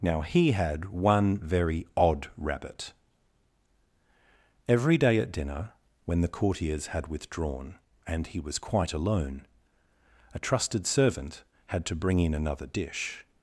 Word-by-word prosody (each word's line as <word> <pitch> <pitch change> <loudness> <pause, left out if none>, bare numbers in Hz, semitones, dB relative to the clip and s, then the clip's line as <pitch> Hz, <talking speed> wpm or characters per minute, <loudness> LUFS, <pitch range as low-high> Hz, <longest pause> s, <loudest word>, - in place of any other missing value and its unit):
Now 85 -4 +1
he 165 - +4
had 85 - -1
one 100 +1 +3
very 85 -2 0
odd 80 -5 +4
rabbit. - - -7 1.7
Every 125 +8 +6
day 125 -7 +5
at - - -2
dinner, 75 +8 -7 0.3
when 85 0 +1
the 85 - +2
courtiers 85 -7 -2
had 70 - -5
withdrawn, 75 -3 -7 0.3
and 80 -1 -4
he - - -8
was 75 -3 -4
quite - - -1
alone, 75 -5 -2 0.9
a - - -8
trusted 90 - 0
Servant 110 - +2 0.2
had 90 -2 -4
to - - -2
bring 90 +3 +1
in 85 -3 +3
another 75 -2 -4
dish. - - -5
85 Hz, 135 wpm, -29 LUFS, 75-100 Hz, 1.7 s, Every